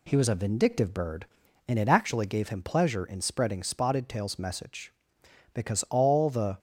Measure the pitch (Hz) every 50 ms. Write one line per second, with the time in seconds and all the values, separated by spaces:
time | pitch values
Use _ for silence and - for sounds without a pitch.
0 | _ - 147 139 131 120 107 87 101 101 104 117 214 240 233 - 117 90 98 95
1 | 87 82 78 80 - _ _ _ _ _ _ _ _ - 123 110 104 120 160 226
2 | - - - 117 104 95 107 107 104 - 117 98 90 - - 156 180 156 113 98
3 | 90 - 98 95 - - - - 127 107 101 92 90 - - - 127 127 135 135
4 | 127 - - 107 101 98 - - 92 90 92 - - - - - - - _ _
5 | _ _ _ _ _ - - - _ _ _ 123 110 - 113 - - _ - 123
6 | 131 139 143 151 156 151 127 117 107 101 95 -